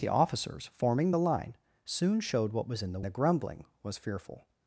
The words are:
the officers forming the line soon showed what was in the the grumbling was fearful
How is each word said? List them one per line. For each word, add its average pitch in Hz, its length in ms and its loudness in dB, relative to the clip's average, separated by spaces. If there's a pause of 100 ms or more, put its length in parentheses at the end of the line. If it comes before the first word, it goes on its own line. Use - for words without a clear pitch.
the - 60 0
officers - 640 2
forming 131 380 2
the 170 100 2
line 160 380 0 (260)
soon 208 380 0
showed 110 320 0
what 113 160 -2
was 113 120 -4
in 92 120 -4
the 95 100 -4
the 98 60 -2
grumbling 131 560 0 (160)
was 101 160 -6
fearful - 500 -8 (180)